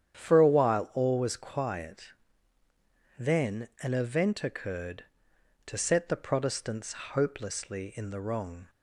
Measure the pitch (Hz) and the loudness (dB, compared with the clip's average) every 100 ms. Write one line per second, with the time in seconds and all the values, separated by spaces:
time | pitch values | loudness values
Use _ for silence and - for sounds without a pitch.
0 | _ - - 160 156 147 123 107 - 135 | _ -20 6 8 8 8 6 4 0 0
1 | 127 127 123 - - - 131 90 80 - | 2 2 -2 -4 -6 -4 -4 -4 -8 -14
2 | - _ _ _ _ _ _ _ _ _ | -20 _ _ _ _ _ _ _ _ _
3 | _ - 123 165 120 104 117 _ 131 127 | _ -6 0 2 0 -4 -10 _ -2 -2
4 | 120 143 196 208 139 - 101 90 87 90 | 0 0 0 0 -6 -6 -6 -6 -8 -12
5 | - _ _ _ _ _ - - - 170 | -18 _ _ _ _ _ -12 -6 2 0
6 | 170 156 - 135 135 - - 110 - - | 2 -6 0 0 0 -4 -6 -8 -8 -12
7 | - - 139 - 101 - - 98 95 117 | -4 0 0 -2 -10 -10 -8 -8 -8 -8
8 | 104 98 101 113 92 85 92 _ | -8 -6 -4 -4 -6 -12 -18 _